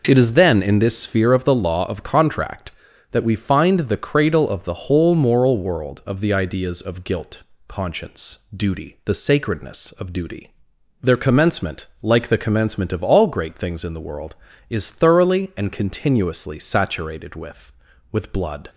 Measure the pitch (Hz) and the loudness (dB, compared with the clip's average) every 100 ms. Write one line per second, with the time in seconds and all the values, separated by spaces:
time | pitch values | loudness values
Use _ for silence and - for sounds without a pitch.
0 | - 135 117 131 180 107 92 104 113 - | 6 4 6 6 6 4 4 2 2 0
1 | - 113 113 127 143 127 90 82 92 101 | -2 2 4 4 2 2 0 -2 -2 -6
2 | - 147 160 - 71 - - _ _ _ | 0 2 2 0 -8 -8 -18 _ _ _
3 | _ 123 113 110 - 139 175 190 127 104 | _ -2 0 -2 2 4 4 2 0 -4
4 | - 147 151 160 147 95 - 85 - 147 | 0 0 2 2 0 -2 -6 -8 0 2
5 | 170 170 127 120 127 120 92 82 73 - | 4 4 4 4 2 0 -2 -6 -8 -12
6 | - 95 104 98 95 95 90 87 98 90 | -10 -4 0 0 0 -2 -4 -6 -8 -10
7 | - 90 - - _ _ - - 90 - | -6 -6 -6 -16 _ _ -12 -8 -6 -8
8 | - - - - _ 98 101 90 76 _ | -12 -10 -10 -12 _ -2 -2 -2 -8 _
9 | - - - 143 135 78 67 - - - | -4 -2 2 0 0 -8 -8 -10 -10 -10
10 | 95 87 82 - - _ _ _ _ _ | -8 -8 -8 -12 -18 _ _ _ _ _
11 | 123 123 135 123 165 - 82 71 - _ | 0 2 4 4 4 0 -8 -10 -18 _
12 | 107 120 - 113 - 107 110 - 90 85 | 2 2 2 -2 2 0 0 -2 -4 -4
13 | 90 165 214 98 80 - 92 85 87 82 | 4 4 4 0 -6 -6 -6 -6 -8 -8
14 | 80 73 78 - - - _ 113 - - | -10 -10 -12 -16 -20 -20 _ -6 -6 2
15 | 165 170 180 185 190 - 101 - 98 - | 4 6 4 2 -4 -6 -6 -2 -4 -2
16 | 151 123 87 80 78 78 - 107 95 - | 0 2 0 -4 -8 -10 -2 0 0 -4
17 | 80 80 82 82 78 - - _ _ _ | -8 -10 -12 -12 -14 -16 -20 _ _ _
18 | _ 107 - 98 82 73 - | _ -6 -4 -4 -4 -8 -14